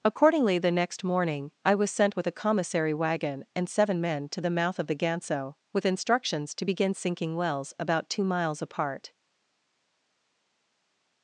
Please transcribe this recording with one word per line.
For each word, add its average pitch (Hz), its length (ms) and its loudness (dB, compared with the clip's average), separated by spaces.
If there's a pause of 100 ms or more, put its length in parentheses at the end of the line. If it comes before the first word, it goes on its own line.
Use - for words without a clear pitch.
Accordingly 254 540 4
the 175 140 4
next 175 320 0
morning, 170 480 0 (120)
I 202 120 6
was 202 160 0
sent 202 240 2
with 180 100 -2
a 175 60 0
commissary 175 640 0
wagon 160 520 -2 (100)
and 180 140 -2
seven 202 320 2
men 147 280 -2
to - 120 -6
the 175 80 0
mouth 170 300 0
of 156 80 -4
the 156 80 0
Ganso, 147 640 -4 (160)
with 202 120 -2
instructions 185 720 0
to - 100 -6
begin 190 300 0
sinking 170 420 -4
wells 151 420 -2
about 160 300 0
two - 160 -2
miles 175 380 0
apart. 147 500 -6 (2000)